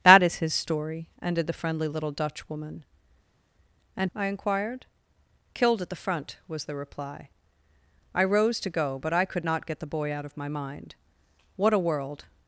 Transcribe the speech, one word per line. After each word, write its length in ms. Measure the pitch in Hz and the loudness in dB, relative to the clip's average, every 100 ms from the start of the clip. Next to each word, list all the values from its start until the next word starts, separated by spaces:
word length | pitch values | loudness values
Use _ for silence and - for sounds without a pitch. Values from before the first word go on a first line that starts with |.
'That 200 | 185 190 | 12 10
is 120 | 175 - | 10 0
his 160 | 160 | -4
story,' 540 | - - 156 156 160 160 _ | -4 -4 -4 -4 -8 -12 _
ended 240 | 175 170 160 | -2 0 -2
the 60 | |
friendly 340 | 165 165 160 156 | -4 -4 -2 -2
little 240 | 156 151 | -2 -6
Dutch 380 | 143 151 - - | -2 -4 -4 -10
woman. 340 | 151 151 156 - _ _ _ _ _ _ _ _ _ _ | -10 -8 -12 -16 _ _ _ _ _ _ _ _ _ _
'And?' 160 | - 190 - | -4 -4 -2
I 100 | 196 | -4
inquired. 600 | 196 208 196 214 254 - _ _ _ _ _ _ | -2 -2 -2 -2 -8 -14 _ _ _ _ _ _
'Killed 280 | - 240 226 | 2 2 2
at 80 | 175 | -2
the 60 | 170 | -6
front,' 420 | - 165 139 - - | -4 -4 -6 -16 -10
was 160 | 156 | -10
the 100 | - | -8
reply. 560 | 143 143 - 139 151 143 _ _ _ _ _ _ _ _ | -8 -10 -10 -10 -12 -18 _ _ _ _ _ _ _ _
I 100 | - | 0
rose 360 | 190 208 220 226 | 2 4 2 0
to 80 | 190 | -4
go, 280 | 170 143 135 | -2 -2 -2
but 160 | 160 | -2
I 120 | 170 185 | 0 0
could 200 | 180 | -2
not 240 | 160 160 - | -2 -2 -4
get 140 | 156 | -8
the 60 | 147 | -6
boy 260 | 156 147 | -4 -2
out 120 | 147 | -4
of 120 | 143 147 | -8 -8
my 120 | 143 | -6
mind. 460 | 147 139 143 - - _ _ _ _ _ - | -6 -6 -10 -14 -20 _ _ _ _ _ 0
What 160 | 208 | 2
a 60 | 214 | 2
world! 460 | 170 151 135 147 - _ | 0 -2 -4 -10 -16 _